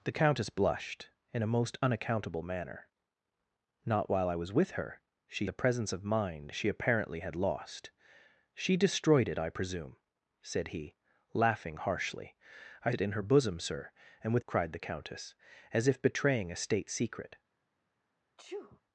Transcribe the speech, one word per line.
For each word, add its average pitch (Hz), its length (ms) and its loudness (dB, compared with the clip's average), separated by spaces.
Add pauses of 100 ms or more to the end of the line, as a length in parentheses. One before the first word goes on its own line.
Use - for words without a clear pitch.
The - 80 -2
Countess 143 380 2
blushed - 600 0 (220)
in 117 120 0
a 113 140 2
most 120 220 0
unaccountable 110 640 0
manner. 85 480 -8 (960)
"Not 110 240 0
while 92 200 4
I 87 60 0
was 87 160 -4
with 147 200 2
her," - 300 -6 (260)
she - 180 -4
the 90 80 -4
presence 120 400 0
of 90 100 -6
mind 95 500 -2
she - 140 -2
apparently 104 540 0
had 82 160 -6
lost. - 540 -4 (640)
"She - 200 0
destroyed 156 540 4
it, 80 100 -2
I 82 100 -2
presume," 90 460 -6 (480)
said 87 260 -4
he, 78 260 -8 (380)
laughing 110 440 2
harshly. - 580 -4 (480)
"I 123 120 0
it - 60 -4
in 101 120 0
her 107 100 -2
bosom, 104 380 4
sir, 71 320 -6 (320)
and 113 100 2
with," 120 120 4
cried 85 280 0
the 82 120 -10
Countess, - 500 -10 (360)
as 117 160 4
if 135 140 2
betraying 120 500 2
a 87 40 -8
state - 340 -2
secret. - 480 -6 (1600)